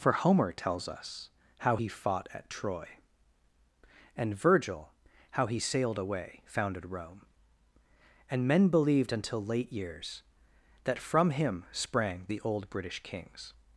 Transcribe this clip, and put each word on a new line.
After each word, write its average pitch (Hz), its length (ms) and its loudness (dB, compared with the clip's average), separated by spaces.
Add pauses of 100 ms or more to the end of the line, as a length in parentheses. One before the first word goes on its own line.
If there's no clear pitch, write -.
For 127 120 4
Homer 156 380 4
tells 90 360 -4
us - 420 -12 (300)
how 123 180 4
he 113 140 0
fought 95 440 -2
at - 180 -14
Troy; 90 380 -6 (1300)
and 110 220 -4
Virgil 110 540 2 (400)
how 127 160 0
he 117 100 -2
sailed 117 400 -2
away 95 480 -6
founded 92 400 -4
Rome; 90 400 -12 (1040)
and 127 160 0
men 180 220 6
believed 147 440 4
until 107 320 -4
late 117 280 -2
years 90 500 -10 (640)
that - 160 0
from 165 320 4
him 127 400 -2
sprang 92 560 -2
the 104 140 -4
old 104 280 -2
British 92 320 -6
kings. - 520 -14 (220)